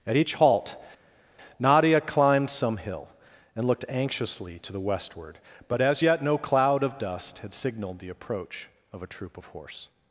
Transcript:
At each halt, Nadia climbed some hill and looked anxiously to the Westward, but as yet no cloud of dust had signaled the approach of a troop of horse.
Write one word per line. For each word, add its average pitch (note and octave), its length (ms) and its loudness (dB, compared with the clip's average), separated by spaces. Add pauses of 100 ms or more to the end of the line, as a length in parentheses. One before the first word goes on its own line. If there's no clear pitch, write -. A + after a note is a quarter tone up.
At A2+ 100 -2
each D#3 200 2
halt, B2+ 400 4 (840)
Nadia D#3 420 6
climbed C#3 500 2
some A2+ 260 -2
hill E2+ 320 -10 (460)
and A#2 120 -2
looked B2 220 0
anxiously A#2 680 -4
to - 140 -14
the G2 80 -6
Westward, F#2 580 -6 (300)
but A#2+ 120 -2
as C#3+ 220 4
yet E3 220 4
no D3 160 2
cloud C#3 440 2
of C3+ 160 -4
dust F2+ 420 -8
had G2+ 120 -12
signaled G#2 460 -6
the F#2 100 -14
approach - 600 -8 (240)
of F#2 100 -12
a F#2 40 -10
troop - 300 -14
of F#2 100 -18
horse. - 420 -16 (240)